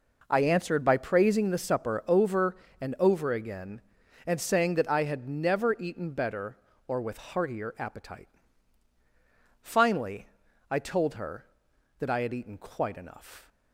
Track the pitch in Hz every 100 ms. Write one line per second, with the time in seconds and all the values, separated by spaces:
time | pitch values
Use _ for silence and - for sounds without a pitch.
0 | _ _ _ 139 143 175 - 156 131 131
1 | - 180 208 214 202 180 - 151 120 107
2 | - 180 214 190 185 185 - _ 135 127
3 | 185 180 147 117 110 95 95 107 _ _
4 | _ - - 170 - 185 175 165 156 151
5 | 147 139 123 147 165 196 233 214 175 175
6 | 170 139 117 107 101 - _ _ - 127
7 | 113 104 - 185 165 113 107 - 120 107
8 | - 90 - _ _ _ _ _ _ _
9 | _ _ _ _ _ _ - 226 233 180
10 | 104 101 - _ _ _ _ 143 - 185
11 | 156 117 85 104 _ _ _ _ _ _
12 | 131 123 120 123 117 101 - - 123 95
13 | 90 - - - - _ _